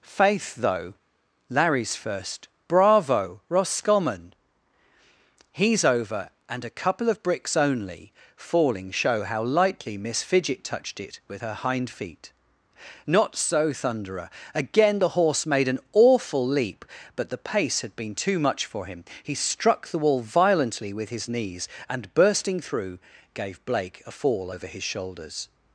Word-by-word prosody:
Faith 200 0 +2
though, - - -2 0.5
Larry's - - +2
first - - -7 0.2
bravo, 170 - +4
Roscommon!" 175 - +1 1.2
He's 205 -2 +3
over, 120 -6 +1 0.2
and 125 -1 -7
a 115 - -9
couple 190 +6 -2
of 220 -4 +1
bricks 180 -1 -1
only 120 - -1 0.2
falling 125 - 0
show 105 +1 +1
how 110 +2 -3
lightly 150 - +1
Miss 115 +3 -3
Fidget 180 -8 +1
touched - - -7
it - - -11
with 100 +3 -12
her 110 -2 -6
hind 125 0 -3
feet; 95 -9 -12 0.8
not - - +4
so 155 -2 +2
Thunderer; 95 -8 -6 0.2
again 205 - +3
the 180 -1 +1
horse 160 -2 +3
made 135 -2 +3
an 130 0 -1
awful 225 - +6
leap, 130 - -2 0.3
but - - -5
the - - -6
pace - - 0
had - - -11
been 110 -2 -8
too 195 - 0
much 140 -4 0
for - - -8
him, 90 -3 -13 0.2
he 145 - -5
struck 225 - +1
the 170 - -3
wall 150 -4 +2
violently 120 - +2
with 110 0 -7
his 120 -1 -6
knees, 100 -7 -5 0.2
and, 125 -7 -7
bursting 195 -2 +4
through, 95 - -6 0.3
gave 95 -3 -9
Blake 90 -1 -4
a - - -13
fall 95 0 -2
over 90 -1 -10
his - - -10
shoulders. 90 -5 -7
130 Hz, 145 wpm, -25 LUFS, -, 1.2 s, awful